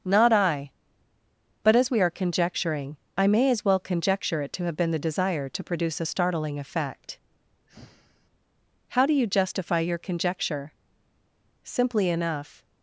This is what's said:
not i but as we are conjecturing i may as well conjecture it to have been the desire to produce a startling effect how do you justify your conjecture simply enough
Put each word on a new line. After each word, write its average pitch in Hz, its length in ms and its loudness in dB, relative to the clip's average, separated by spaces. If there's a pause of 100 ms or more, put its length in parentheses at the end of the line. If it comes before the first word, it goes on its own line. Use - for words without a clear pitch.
not 214 300 4
i 180 380 0 (920)
but 214 120 6
as 247 160 4
we 233 100 2
are 175 80 4
conjecturing 165 880 -2 (180)
i 196 100 2
may 220 240 4
as 240 140 -2
well 190 160 4
conjecture 170 600 -2
it 139 120 -8
to 175 100 -6
have 165 120 -2
been 165 160 0
the 160 60 0
desire 160 500 -2
to - 160 -10
produce 165 360 -2
a 165 60 -2
startling 156 560 -2
effect - 600 -8 (1700)
how 262 160 2
do 311 80 0
you 262 140 2
justify 185 520 -2
your 170 180 -2
conjecture 170 760 -4 (920)
simply 226 460 0
enough 165 560 -4 (160)